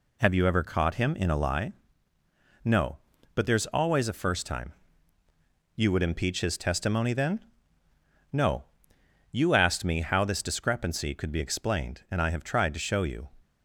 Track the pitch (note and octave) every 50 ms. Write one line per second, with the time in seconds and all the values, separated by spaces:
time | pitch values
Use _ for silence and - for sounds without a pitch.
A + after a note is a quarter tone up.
0 | _ _ _ _ - G2+ F2+ F#2 F2+ F#2 F2 F2+ D#2+ - - F2 D#2 E2 - -
1 | A#2 C3+ E3 - F#2+ F2 D#2 D2 D2 C2+ C2+ D2+ G#2 E3+ - _ _ _ _ _
2 | _ _ _ _ _ _ _ _ _ _ _ _ - A#2 A2+ G2+ C#2+ B1+ D2+ -
3 | _ _ _ _ _ _ _ - G#2 B2 A#2 A2 - - - C#3 D#3 E3 E3 C#3+
4 | A#2+ A2+ G2+ - - F#2 F2+ - - - C#2 A#1+ B1 C2 - _ _ _ _ _
5 | _ _ _ _ _ _ _ _ _ _ _ _ _ _ _ - A2 G#2 F2+ F#2+
6 | F2 E2+ E2 - F#2 F2+ F2+ - - F2 - - - - E2+ - - G#2+ G#2+ A2+
7 | A2+ A#2+ A#2+ C3 C#3 D#3 G3 A3+ - - _ _ _ _ _ _ _ _ _ _
8 | _ _ _ _ _ _ - D3 C#3+ F#2+ C2+ C2 - _ _ _ _ _ _ _
9 | _ _ _ _ _ _ - A2+ D3+ F3 D#3 G#2 F2+ F2 - - - F2+ E2 D#2+
10 | D#2 - F#2 F#2+ G2+ G2+ G2 - - E2+ - - - A#2+ A#2+ A#2+ - F2 D#2+ -
11 | - D2 C#2+ - - D#2 D2 D#2+ D2 - - - - A2 A2 E2+ B1+ A#1+ - -
12 | _ _ G2 F2+ D#2+ D#2+ E2 D#2 - - - B2 G2+ D#2+ D2 D2 - - A2 G2+
13 | F#2 D2 A#1 A1 C#2 - - - _ _ _ _